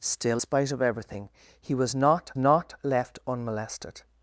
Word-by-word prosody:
Still 120 0 0
spite 140 +3 0
of 130 -1 -3
everything 105 -4 -2 0.3
he - - -6
was 130 -1 0
not 150 +5 +3
not 145 +6 +4
left 125 -3 -1
unmolested. 115 -4 -6
130 Hz, 140 wpm, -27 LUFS, 115-140 Hz, 0.3 s, not